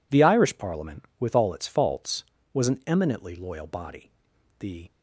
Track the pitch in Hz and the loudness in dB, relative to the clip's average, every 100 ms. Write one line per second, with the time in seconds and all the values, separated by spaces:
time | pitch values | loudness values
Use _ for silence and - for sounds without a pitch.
0 | _ 139 151 233 165 - 98 78 78 76 | _ 6 6 6 2 0 -8 -8 -10 -14
1 | _ _ 120 123 104 82 - - 113 67 | _ _ 2 2 2 -2 -4 0 0 -2
2 | - - - _ _ 139 123 135 - 175 | -8 -10 -12 _ _ -2 0 -2 0 0
3 | 180 110 92 85 90 80 76 87 80 - | 0 -2 -8 -12 -10 -10 -10 -10 -10 -16
4 | - _ _ _ _ _ 104 85 85 _ | -20 _ _ _ _ _ -10 -10 -16 _